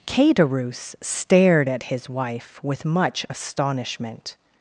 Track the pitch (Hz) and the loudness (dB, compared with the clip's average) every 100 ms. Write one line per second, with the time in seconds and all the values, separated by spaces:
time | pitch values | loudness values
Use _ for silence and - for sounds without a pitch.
0 | - - 302 269 147 131 123 123 - - | -4 2 4 4 4 2 -4 -8 -14 -14
1 | - - - 185 185 160 131 127 - 127 | -10 -10 4 6 6 4 2 -4 -6 -8
2 | - 131 123 120 - - 143 139 156 170 | -6 -6 -6 -6 -12 -8 -6 -4 -2 0
3 | 156 - - - - - 139 135 120 - | 0 -2 -10 -10 -8 -2 -2 -2 -6 -8
4 | 113 113 - - _ _ | -10 -10 -16 -18 _ _